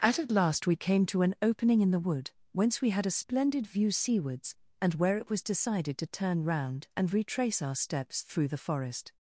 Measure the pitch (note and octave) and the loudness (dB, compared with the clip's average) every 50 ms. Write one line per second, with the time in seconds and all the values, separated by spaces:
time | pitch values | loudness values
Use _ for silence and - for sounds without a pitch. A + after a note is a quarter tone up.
0 | - A3 B3 - D#4 A#3+ A3 G3+ F3+ D#3+ D#3 - - F3+ E3+ - - F#3 F#3+ G3 | 4 4 2 2 -2 2 2 4 4 4 0 0 0 0 0 0 2 2 4 4
1 | G3 - - F#3 F3+ F3+ F#3+ _ G#3+ A3+ A3+ - A#3 A#3 A#3 A3 G3+ F#3+ F3+ F3 | 2 2 2 2 2 2 2 _ 0 0 0 2 2 4 4 4 4 4 2 2
2 | E3+ F#3 D#3 C3+ C3+ - _ - - _ - F3 G#3 A#3 A3+ - C4+ A#3 F#3+ G3 | 0 0 -2 -2 -4 -8 _ -20 -20 _ -2 0 0 0 0 0 0 0 0 0
3 | G3 G3 F3 - - - B3 C4 C#4 C#4+ C#4 C#4+ A3 G3+ - G3+ G#3+ G#3+ G3 - | -2 -2 -4 -4 -6 -4 -2 0 0 0 0 -2 -4 -4 -2 0 0 0 0 -2
4 | - - A#3+ G3+ D3 C3+ B2+ C3+ - - - - - - _ _ F#3+ F3+ D#3+ D3+ | 0 0 0 0 0 -2 -6 -6 -8 -12 -14 -14 -20 -20 _ _ 0 0 2 2
5 | F3 F#3 G3 G#3+ - - A3 G3 - - G3 - - A#3+ G#3+ F#3+ D3+ D3 C#3 - | 2 2 2 0 -2 -4 -4 -4 -2 -4 -4 -2 -2 -2 -2 -2 -2 -2 -4 -4
6 | D#3+ - - - F#3+ F#3 F3+ E3+ D#3 D#3+ E3+ D3+ C3+ C3 C3 C#3 - _ _ - | -6 -8 -6 -4 -2 0 0 0 0 0 0 0 -2 -4 -6 -8 -10 _ _ -2
7 | F#3+ E3+ F#3 G#3+ G#3+ - - - B3+ A#3 - - D3+ C3+ C3+ - - - E3 C#3 | 0 2 0 0 -2 -2 -2 -2 -2 -2 -2 -2 -2 -4 -4 -4 -4 -4 -4 -4
8 | C3 _ - - - - - E3 D3 C#3 D3+ C#3 - - D#3 C#3 C3 B2 B2 - | -4 _ -8 -10 -10 -4 -2 0 0 0 -2 -4 -4 -4 -2 -2 -2 -4 -8 -10
9 | - - _ _ _ _ | -12 -14 _ _ _ _